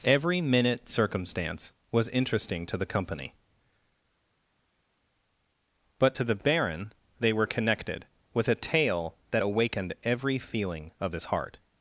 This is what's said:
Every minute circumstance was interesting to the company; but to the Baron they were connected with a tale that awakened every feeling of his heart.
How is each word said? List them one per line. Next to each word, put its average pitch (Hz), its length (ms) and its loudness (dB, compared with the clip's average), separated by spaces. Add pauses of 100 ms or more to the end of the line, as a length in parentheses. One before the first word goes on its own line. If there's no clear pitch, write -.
Every 160 380 2
minute 123 480 2
circumstance 90 840 -2 (180)
was 117 180 2
interesting 107 560 -2
to 92 120 -4
the 92 100 -2
company; 82 480 -4 (2500)
but 131 180 4
to 127 100 -4
the 117 120 2
Baron 107 560 0 (260)
they 113 140 4
were 110 160 2
connected - 580 -2 (280)
with 113 140 2
a 120 60 4
tale 95 600 0 (160)
that 110 120 2
awakened 101 520 0 (100)
every 123 360 -2
feeling 87 600 -6
of 90 140 -2
his 82 140 -6
heart. - 340 -4 (220)